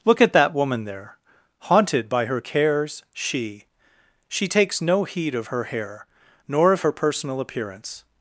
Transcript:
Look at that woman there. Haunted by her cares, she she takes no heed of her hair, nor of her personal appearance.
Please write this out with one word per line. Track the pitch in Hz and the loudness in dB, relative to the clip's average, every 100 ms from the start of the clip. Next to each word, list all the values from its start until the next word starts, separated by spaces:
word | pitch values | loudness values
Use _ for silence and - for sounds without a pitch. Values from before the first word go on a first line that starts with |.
Look | 214 233 | 4 6
at | 220 | 6
that | 170 147 | 6 4
woman | 147 139 120 | 2 -2 -2
there. | 104 98 107 - _ _ _ _ | -6 -12 -16 -20 _ _ _ _
Haunted | - 185 208 131 110 | 2 4 4 -2 0
by | 123 | -2
her | 117 127 | 0 -4
cares, | - 147 151 147 151 - _ | -2 0 0 0 -4 -10 _
she | - - 135 110 104 _ _ _ _ _ _ _ | -10 -6 -4 -6 -10 _ _ _ _ _ _ _
she | - 190 | -6 0
takes | 208 196 - | 0 0 -2
no | 165 190 | 0 0
heed | 175 180 160 | -2 -4 -4
of | 123 110 | -4 -4
her | 127 | -6
hair, | 113 117 104 104 - _ _ _ - | -6 -8 -8 -14 -20 _ _ _ -4
nor | 143 175 | 4 4
of | 190 | 4
her | 156 | 0
personal | - 151 139 143 131 | 0 -2 -2 -6 -8
appearance. | 127 127 104 95 - - _ _ | -6 -6 -8 -10 -16 -16 _ _